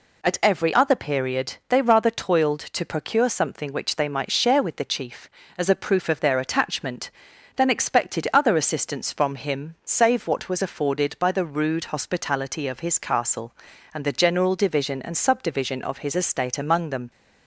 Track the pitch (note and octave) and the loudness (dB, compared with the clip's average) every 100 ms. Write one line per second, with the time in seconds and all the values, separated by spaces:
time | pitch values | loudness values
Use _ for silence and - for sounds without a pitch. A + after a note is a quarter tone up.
0 | _ _ F3 - G#3+ F3+ E3 - - G3 | _ _ -4 2 0 2 2 2 2 0
1 | - C#3 C3 C3 C3 - _ C4 A#3 A3 | 0 -2 0 -2 -4 -10 _ 2 6 6
2 | A#3 - - E3+ D3+ D3+ - - D#3+ D#3 | 4 -2 2 4 4 0 -6 -8 -4 -4
3 | - A3 A#3+ - D#3 - D3 C3+ - - | 0 0 2 0 -2 -2 -6 -4 -4 -2
4 | D3 C#3 - - A#3+ C#4 G3+ - C#3 - | -2 -2 -2 0 4 4 2 -4 -6 -4
5 | B2+ - - - - - F3+ F#3+ - F#3+ | -6 -12 -20 -20 -18 -4 0 0 2 0
6 | - D#3 D3 C3 C3 - - - C#3 B2 | 2 0 2 2 0 -2 0 -4 -6 -8
7 | - _ - - - - C4 - - B3 | -14 _ -20 -20 -10 0 2 2 2 2
8 | - - - C#4+ C#4 E3 - C#3+ - C#3 | 2 -4 2 2 4 2 2 -2 -4 -6
9 | - - C#3+ C#3 D3 C#3 D3+ E3 - - | -6 0 -2 0 -6 -6 -6 -14 -8 2
10 | A#3 A#3+ - - - F3+ F#3 - C#3+ C3+ | 4 2 0 -2 -2 -4 -4 -2 -2 0
11 | C#3 - F#3 F#3 E3+ C#3+ D#3 D#3+ - D3 | -2 0 0 0 -2 -2 0 -2 -4 -6
12 | - F3 - C3+ C#3 - C#3 B2+ E3+ - | -4 -6 -2 -4 -2 -6 -6 -6 -4 -6
13 | - B2 A#2+ - A#2 _ - - - D3 | -2 -2 0 -6 -8 _ -20 -20 -12 -6
14 | C#3+ C3+ F3 F3+ F#3 F#3 G3 D3+ C#3 C3+ | -4 2 2 4 0 2 2 0 -2 -6
15 | - - - C4 E3 C#3 C3 C3 - C3+ | -6 -2 0 0 0 -2 -4 -4 -6 -6
16 | - F3+ F3 - B2+ - D3 E3+ E3 C3 | -4 -2 -2 -4 -4 -4 0 0 0 -6
17 | A#2+ _ _ _ | -8 _ _ _